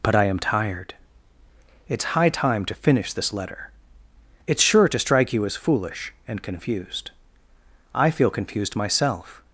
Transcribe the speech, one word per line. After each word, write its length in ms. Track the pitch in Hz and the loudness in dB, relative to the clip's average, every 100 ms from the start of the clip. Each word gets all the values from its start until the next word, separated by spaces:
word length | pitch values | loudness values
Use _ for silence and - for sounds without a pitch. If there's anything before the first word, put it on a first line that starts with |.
But 120 | - | 4
I 100 | 104 | 2
am 140 | 101 95 | 2 0
tired; 560 | - 107 107 90 90 - _ _ _ _ - _ _ _ - | -2 -2 -2 -8 -12 -20 _ _ _ _ -20 _ _ _ -8
it's 280 | 120 - | -6 -2
high 140 | 160 170 | 2 2
time 360 | - 139 110 | 2 0 0
to 80 | 92 | -4
finish 400 | - - 127 - | 0 2 2 0
this 200 | - - | -6 -6
letter. 380 | 104 92 - - - _ - _ _ _ _ - | -6 -8 -12 -18 -20 _ -20 _ _ _ _ -4
It's 160 | 147 | 2
sure 240 | - 214 190 | 4 6 6
to 120 | 117 | 2
strike 340 | - 131 127 | 2 4 4
you 120 | 113 | 0
as 100 | 101 | -2
foolish 580 | - - 135 87 - - _ - | -2 0 0 -2 -10 -14 _ -10
and 140 | 104 | -10
confused. 720 | - 90 - 107 90 - - - _ _ _ _ _ _ _ | -8 -8 -6 -6 -6 -12 -12 -20 _ _ _ _ _ _ _
I 160 | - 151 | 0 2
feel 200 | 151 127 | 4 2
confused 480 | - 98 107 101 104 | 2 -4 -4 -4 -4
myself. 640 | 104 - 143 92 - - _ | -2 0 0 -2 -10 -20 _